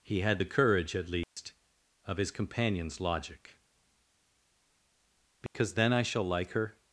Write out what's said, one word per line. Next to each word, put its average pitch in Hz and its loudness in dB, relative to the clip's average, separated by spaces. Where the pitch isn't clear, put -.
He 98 -2
had 101 2
the 95 2
courage 98 2
at 87 -2
least - -6
of 95 -4
his 98 -2
companion's 98 -2
logic. - -6
"Because 107 -4
then 117 4
I 120 4
shall 117 0
like 90 0
her?" 110 -2